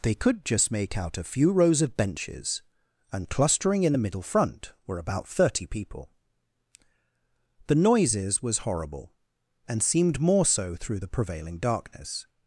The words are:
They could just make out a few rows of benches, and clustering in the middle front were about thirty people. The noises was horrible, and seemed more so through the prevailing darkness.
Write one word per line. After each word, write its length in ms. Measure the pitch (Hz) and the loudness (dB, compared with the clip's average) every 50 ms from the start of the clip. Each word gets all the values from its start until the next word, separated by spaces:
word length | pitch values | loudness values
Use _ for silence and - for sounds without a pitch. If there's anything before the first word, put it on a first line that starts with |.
They 140 | - 117 107 | 0 0 -2
could 280 | - - 247 254 208 _ | 2 2 0 0 0 _
just 280 | - 117 101 - - | -2 0 0 2 0
make 260 | 117 104 101 - - | 0 -4 -4 -2 -4
out 220 | 110 90 85 - 92 | -4 -4 -4 -6 -8
a 40 | 87 | -10
few 280 | - - 127 143 175 | -6 0 2 2 4
rows 320 | 202 185 170 170 165 143 156 | 6 6 6 6 6 4 0
of 120 | 131 - | 0 0
benches, 680 | - 107 101 78 - - - - - - - - - _ _ _ _ _ _ _ _ _ _ | -2 -2 -2 -2 -6 -10 -10 -10 -8 -6 -6 -6 -6 _ _ _ _ _ _ _ _ _ _
and 180 | - - - - | -6 -6 -6 -4
clustering 540 | - - 139 151 - - - 190 202 196 185 | 0 2 2 2 2 0 0 0 0 2 2
in 100 | 156 | 2
the 60 | 143 | 2
middle 260 | 131 110 98 85 95 90 | 2 0 -2 -4 -6 -10
front 500 | - - 220 175 87 62 - - - - _ _ | 0 0 2 2 0 -4 -12 -18 -20 -20 _ _
were 120 | - 95 85 | -8 -8 -6
about 280 | 85 - - 98 - | -6 -4 -6 -6 -6
thirty 400 | - - - 185 135 - - 92 | -6 2 2 2 2 2 -4 -8
people. 420 | - - 110 101 _ - - 69 - _ _ _ _ _ _ _ _ _ _ _ _ _ - _ _ _ _ _ _ _ _ _ _ _ _ _ _ _ _ - | -6 -8 -8 -8 _ -12 -16 -16 -16 _ _ _ _ _ _ _ _ _ _ _ _ _ -20 _ _ _ _ _ _ _ _ _ _ _ _ _ _ _ _ 0
The 80 | - 151 | 2 4
noises 680 | 151 180 220 240 226 185 117 - 101 95 98 98 - | 6 6 6 6 6 4 2 2 -2 -2 -2 -4 -2
was 180 | - 120 110 - | -2 -2 -4 -4
horrible, 540 | - 117 92 82 80 73 73 69 - - _ _ _ _ _ _ _ _ _ _ _ | -4 -4 -4 -4 -4 -6 -10 -12 -14 -16 _ _ _ _ _ _ _ _ _ _ _
and 160 | - 117 110 - | -6 -4 -2 -2
seemed 380 | - - 165 175 180 147 127 | 2 2 4 4 2 2 2
more 240 | 156 175 196 202 170 | 2 4 4 4 4
so 320 | - - - 95 90 85 | 2 2 0 -2 -6 -6
through 240 | - - - 110 95 | -8 -6 -4 -4 -4
the 80 | 98 | -4
prevailing 500 | 92 - - 117 90 85 78 78 82 85 | -4 -2 -2 -2 -2 -4 -8 -8 -10 -8
darkness. 720 | 85 123 120 113 98 - - - - 73 - - - - _ _ _ _ | -4 -2 -2 -2 -2 -6 -12 -18 -16 -14 -10 -12 -12 -12 _ _ _ _